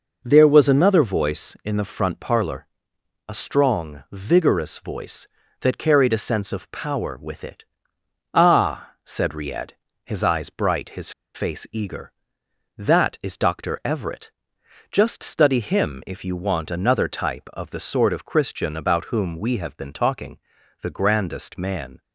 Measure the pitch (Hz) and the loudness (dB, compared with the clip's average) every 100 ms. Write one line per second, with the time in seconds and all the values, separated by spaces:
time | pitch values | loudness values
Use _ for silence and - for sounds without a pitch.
0 | _ _ 120 147 151 147 139 135 185 185 | _ _ 6 8 10 8 6 6 6 4
1 | 110 90 76 78 - - 104 104 101 - | 2 0 0 0 -4 -8 -4 -4 -4 -2
2 | 95 - - 117 87 69 _ _ _ _ | -2 -2 -2 0 0 -6 _ _ _ _
3 | _ _ - 101 - 139 139 98 80 71 | _ _ -10 -8 -2 2 2 2 -4 -12
4 | - 98 101 175 160 92 76 - - 67 | -14 -12 2 4 4 2 -2 -8 -8 -8
5 | 50 - - _ _ _ 131 - 160 147 | -8 -10 -12 _ _ _ -2 0 2 4
6 | 127 110 - 110 98 98 - - 147 139 | 4 2 0 -2 -2 -6 -8 -10 -6 -4
7 | 82 65 76 76 64 - _ _ _ _ | -4 -6 -10 -10 -12 -14 _ _ _ _
8 | _ _ _ 170 175 147 87 67 - _ | _ _ _ 2 6 6 2 -4 -16 _
9 | - - 87 76 73 58 - _ _ _ | -8 -2 -2 -2 -6 -6 -10 _ _ _
10 | _ 101 98 82 76 - 101 82 - - | _ 0 0 0 -4 -2 0 0 -4 -8
11 | 87 - _ - 95 78 - 110 98 76 | -8 -10 _ -6 -6 -6 -8 -8 -6 -8
12 | 71 _ _ _ _ _ _ - 104 170 | -14 _ _ _ _ _ _ -8 0 2
13 | 120 - 101 - 92 87 90 78 120 151 | 2 -4 -8 0 0 0 -8 -6 -4 -4
14 | 95 - - _ _ _ _ - _ - | -6 -8 -16 _ _ _ _ -20 _ 2
15 | 226 - - - 143 131 107 196 95 67 | 2 0 -6 2 2 2 0 0 0 -6
16 | - 92 92 90 95 87 78 87 104 127 | -10 -8 -6 -4 0 -2 -2 -2 2 2
17 | 82 - 80 67 - - 85 82 - 131 | 0 -2 -4 -6 -12 -12 -10 -8 -4 0
18 | 113 85 - 156 139 - 82 80 80 85 | 2 0 0 0 0 -4 -6 -4 0 0
19 | - 113 92 82 113 117 82 - 71 - | 0 -2 -2 -4 -4 -4 -6 -8 -12 -2
20 | 123 131 65 - _ _ _ _ 90 80 | -2 -2 -12 -16 _ _ _ _ -10 -2
21 | 98 107 92 71 - - 95 90 65 67 | 0 2 -2 -6 -8 -6 -6 -4 -8 -16
22 | _ | _